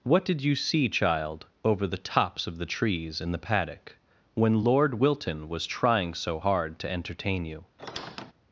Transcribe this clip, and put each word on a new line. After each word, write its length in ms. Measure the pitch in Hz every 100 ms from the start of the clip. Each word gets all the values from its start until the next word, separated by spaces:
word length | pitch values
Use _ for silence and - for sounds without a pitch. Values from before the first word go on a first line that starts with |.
What 220 | 123 175
did 160 | 185 160
you 140 | 143
see, 340 | 139 - 160 120
child, 560 | - 92 80 78 78 - _
over 220 | 113 98
the 120 | 98 92
tops 500 | - 135 95 - -
of 100 | 82
the 80 |
trees 560 | 85 - 117 85 80 78
in 120 | 87
the 40 | 85
paddock, 640 | - 107 78 - - - _ _ _
when 320 | - 110 110
Lord 380 | 110 131 147 113
Wilton 500 | 135 143 - 78 76
was 160 | 82
trying 480 | - - 123 110 87
so 260 | 82 - 80
hard 420 | 98 95 80 80
to 120 | -
entertain 540 | 90 - 90 101 92
you?" 200 | 82 78 - _ - - - - - _ _